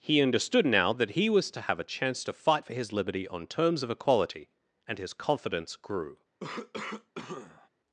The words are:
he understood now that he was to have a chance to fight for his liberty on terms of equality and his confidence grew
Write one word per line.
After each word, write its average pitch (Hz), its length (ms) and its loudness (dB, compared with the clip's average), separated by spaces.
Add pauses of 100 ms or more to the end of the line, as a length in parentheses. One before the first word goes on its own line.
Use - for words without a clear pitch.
he 151 160 4
understood 135 460 4
now 101 280 6
that 120 180 0
he 202 180 2
was 208 220 2
to 120 100 -10
have 90 180 0
a 85 40 -6
chance - 400 -4
to 101 100 -6
fight 151 320 2
for - 100 -12
his 113 200 -6
liberty 95 340 -2
on 85 180 -8
terms 165 380 0
of 117 80 -6
equality 98 560 0 (400)
and 107 100 -6
his 92 140 -8
confidence - 640 -4
grew 80 440 -8 (1700)